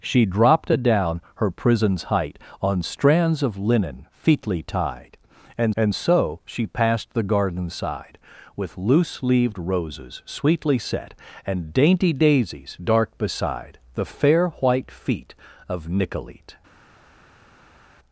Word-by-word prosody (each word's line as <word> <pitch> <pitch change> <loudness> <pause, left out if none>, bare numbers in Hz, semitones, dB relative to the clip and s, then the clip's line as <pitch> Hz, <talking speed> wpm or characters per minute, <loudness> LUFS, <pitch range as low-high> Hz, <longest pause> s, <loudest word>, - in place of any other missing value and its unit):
She 125 -3 +3
dropped 115 - +4
adown 100 -10 +2
her 105 -4 0
prison's 105 -2 +1
height - - -2 0.2
On 95 -2 0
strands 155 - +2
of 115 -7 -1
linen 100 - -1
featly 105 - 0
tied. - - -5 0.4
And 115 -3 +1
and 110 -3 +1
so 175 - +1
she 115 - -4
passed 115 0 -1
the 115 -3 0
garden 95 -4 -1
side 85 - -7 0.4
With - - -7
loose 130 - +1
leaved 120 -4 +2
roses 85 -7 -5
sweetly 145 -2 +1
set, - - -6 0.3
And 90 -5 -5
dainty 175 +4 +4
daisies, 130 - +1
dark 115 +2 +2
beside - - -4 0.2
The - - -3
fair 165 +5 +3
white 130 -3 0
feet - - -6 0.3
of 85 -3 -6
Nicolete! 95 +1 -5
110 Hz, 125 wpm, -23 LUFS, 90-135 Hz, 0.4 s, dropped